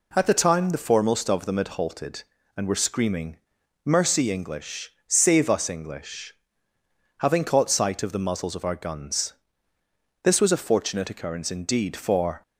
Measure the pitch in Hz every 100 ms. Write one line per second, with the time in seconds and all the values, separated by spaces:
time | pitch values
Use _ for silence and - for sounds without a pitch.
0 | _ 190 185 196 175 170 185 165 - 113
1 | 107 117 - 95 101 98 95 - 82 -
2 | 71 - - _ _ - 98 98 - -
3 | 113 90 80 80 _ _ _ _ 147 165
4 | 175 - 120 95 82 76 - - - _
5 | _ - 180 160 135 101 - 85 78 71
6 | - - - _ _ _ _ _ _ _
7 | _ _ 143 170 160 135 127 - 101 95
8 | 104 98 95 90 90 85 90 87 85 78
9 | 71 - - _ _ _ _ _ _ _
10 | _ _ 185 180 202 - - 110 - 98
11 | 95 107 87 85 80 90 87 123 95 -
12 | - 95 87 82 _